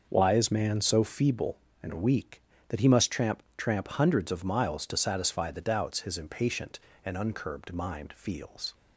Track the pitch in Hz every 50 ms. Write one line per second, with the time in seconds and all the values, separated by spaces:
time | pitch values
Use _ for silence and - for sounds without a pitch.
0 | _ _ - 95 95 95 104 117 110 - 110 110 107 107 107 107 101 - - 110
1 | 110 - - - 139 143 127 107 78 - - _ _ _ _ _ - 82 - 82
2 | 92 123 139 110 - _ - - _ _ _ _ _ _ - 101 113 135 127 123
3 | - - - - 123 110 104 - _ _ _ - - 120 107 98 95 - - -
4 | 143 175 160 110 85 - 92 85 90 95 98 120 123 87 76 76 - - - -
5 | - - 98 95 90 - - - 82 82 73 85 85 110 110 107 - - - -
6 | - 95 85 85 78 78 - - 120 120 - - - - - - _ - - _
7 | _ 95 87 90 107 113 104 - - - 71 69 - - 90 87 90 95 80 73
8 | 71 - - - - 110 90 71 - - - - - - - _ _ _ _